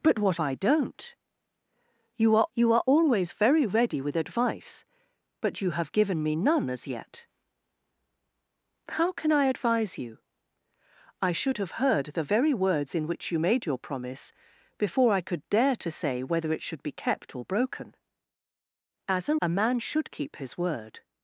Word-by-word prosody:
"But 315 - +5
what 195 -4 +1
I 140 -4 0
don't. 305 - 0 1.0
You 220 -1 +5
are 220 - +5
you 235 -1 +4
are 230 - +4
always 260 - +4
very 265 +7 +4
ready 220 - +1
with 145 +3 -4
advice, 235 +10 -2 0.6
but - - -2
you 185 -2 0
have 170 +1 -4
given 195 -7 +2
me 155 0 0
none 245 - +2
as 125 - -6
yet." 470 0 -9 1.7
"How 345 +2 +3
can 310 -3 -1
I 290 -2 +4
advise 230 -6 0
you? 115 -3 -8 1.0
I 180 - +2
should 265 +9 0
have 200 +1 -5
heard 150 - +2
the 155 -2 -3
very 275 +8 +3
words 185 - 0
in 155 -1 -1
which 170 - -4
you 165 - +1
made 220 +8 +2
your 140 -5 -1
promise 130 -1 -7 0.4
before 220 +4 +3
I 195 -2 +2
could 170 -3 -6
dare 250 +5 +4
to 170 -6 -5
say 130 -5 -2
whether 165 +2 -1
it 160 - -2
should 160 -5 -4
be 150 - -6
kept - - -3
or 125 - -6
broken. 245 - -3 1.1
As 190 +7 0
a 310 0 +2
a - - +2
man 220 +8 +1
should 310 +6 -1
keep 145 - -7
his 135 +1 -9
word." 150 -12 -4
195 Hz, 170 wpm, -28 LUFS, 155-245 Hz, 1.7 s, But